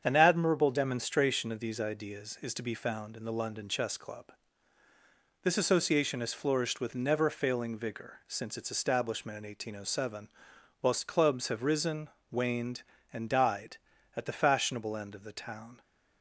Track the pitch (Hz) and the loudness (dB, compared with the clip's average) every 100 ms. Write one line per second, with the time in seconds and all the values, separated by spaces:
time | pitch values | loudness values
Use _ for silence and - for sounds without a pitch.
0 | 135 143 165 170 165 151 147 127 135 123 | 4 8 8 8 2 4 4 4 0 -2
1 | - - 139 123 117 110 113 110 107 104 | 0 2 2 2 -4 -4 -4 -2 -4 -4
2 | 104 101 107 - 120 - 120 113 120 110 | -8 -10 -12 -10 -8 -6 -4 -4 -4 -4
3 | 107 113 113 113 113 107 101 - 110 - | -8 -8 -4 -2 -2 -6 -6 -2 -2 -4
4 | - 117 - - _ _ _ _ _ _ | -10 -14 -16 -20 _ _ _ _ _ _
5 | _ _ _ _ 185 190 - 180 - 147 | _ _ _ _ 0 2 4 4 4 2
6 | 139 127 117 - 143 135 120 - 120 127 | 2 -4 -6 -4 0 2 0 -2 -4 -2
7 | 131 151 156 - 135 123 117 110 113 104 | 0 2 2 2 0 0 -2 -4 -6 -6
8 | - - _ - 110 113 - - - 127 | -16 -20 _ -8 -6 -8 -6 -4 2 2
9 | 113 107 110 107 107 104 - 104 98 - | 2 -4 -6 -10 -12 -10 -10 -8 -4 -4
10 | 127 104 104 _ - - _ _ 127 120 | -4 -6 -14 _ -20 -20 _ _ 0 2
11 | - - 156 127 - 113 135 156 165 156 | 0 4 4 4 -4 -2 0 2 0 -4
12 | 151 _ _ 120 123 120 120 123 - _ | -8 _ _ 0 0 0 -4 -8 -14 _
13 | _ 117 113 131 127 101 110 - _ _ | _ -8 0 4 4 2 -10 -18 _ _
14 | _ - - - 147 135 - 123 107 107 | _ -8 -8 2 4 4 2 -2 -4 -4
15 | 101 101 104 - - 110 117 123 _ _ | -6 -10 -12 -12 -10 -10 -12 -20 _ _
16 | _ _ | _ _